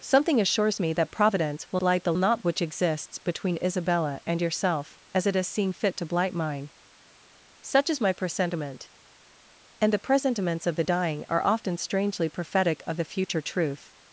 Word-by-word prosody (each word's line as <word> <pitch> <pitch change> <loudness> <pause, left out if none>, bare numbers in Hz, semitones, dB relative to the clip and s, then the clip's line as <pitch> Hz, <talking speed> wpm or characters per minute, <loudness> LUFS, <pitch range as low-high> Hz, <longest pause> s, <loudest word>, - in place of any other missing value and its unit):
"Something 275 -2 +5
assures 210 +1 +2
me 165 -4 0
that 165 0 0
providence 180 -9 +1
will 185 - +1
blight 180 -1 +2
the 170 - +2
not 195 +6 +2
which 170 -2 0
exists 160 -1 -2
between 175 0 -2
Isabella 175 -5 0
and 170 +1 -1
yourself, 165 -3 -1 0.2
as 185 +1 +2
it 195 - +1
has 185 -1 +2
seen 195 -1 -1
fit 190 +1 -1
to 175 - -3
blight 180 +3 0
mine! 150 -3 -4 0.9
Such 275 +2 +3
is 310 -4 0
my 195 -4 +3
presentiment; 170 -6 -3 0.9
and 215 0 +4
the 205 - +2
presentiments 215 -12 +1
of 175 - +1
the 165 - +1
dying 175 -3 0
are 165 0 +1
often 205 -6 +1
strangely 195 -3 -1
prophetic 175 -1 0
of 165 - -3
the 170 - -1
future 175 -2 -2
truth. 150 -3 -3
180 Hz, 175 wpm, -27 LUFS, 165-195 Hz, 0.9 s, Something